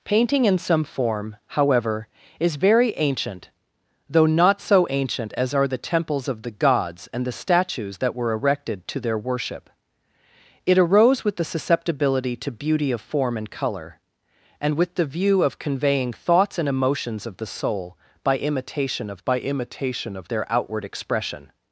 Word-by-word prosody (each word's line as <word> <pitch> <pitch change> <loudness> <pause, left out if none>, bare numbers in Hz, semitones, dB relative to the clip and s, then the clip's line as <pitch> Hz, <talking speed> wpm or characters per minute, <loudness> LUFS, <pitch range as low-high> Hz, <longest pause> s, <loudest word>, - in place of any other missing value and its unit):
Painting 240 +5 +3
in 195 -3 +5
some 165 -3 +1
form, 110 -7 -3
however, 120 -6 +1 0.3
is 170 -1 +1
very 220 - +5
ancient, 135 - -2 0.6
though 160 +2 +6
not 175 +6 +5
so 195 -3 +4
ancient 135 -4 -2
as 125 +2 -1
are 140 -1 +3
the 130 -1 -3
temples 150 -1 -2
of 125 -5 -3
the 120 +1 -7
gods 105 - +1
and 125 +2 -3
the 125 - -2
statues 135 - 0
that 125 -2 -1
were 120 -2 -1
erected 140 -6 -1
to - - -4
their 115 -2 -1
worship. 125 +3 -5 1.0
It 185 0 +5
arose 210 +8 +6
with 210 -2 -1
the 170 - -1
susceptibility 145 -6 0
to 140 +4 -6
beauty 150 +3 0
of 120 -4 -3
form 130 -4 -1
and 110 -1 -7
color, - - -6 0.6
and 150 +1 0
with 175 +3 0
the 175 - +2
view 185 +6 +2
of - - 0
conveying 140 -3 0
thoughts 185 - +2
and 160 - 0
emotions 130 -5 -1
of 115 -6 -9
the 110 - -6
soul 90 -4 -4 0.3
by 135 0 +3
imitation 135 -5 -3
of 100 -2 -10
by 130 -1 +1
imitation 125 -5 -4
of 95 -2 -12
their 110 0 -3
outward 110 -3 -1
expression. 100 - -5
135 Hz, 165 wpm, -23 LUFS, 120-165 Hz, 1.0 s, though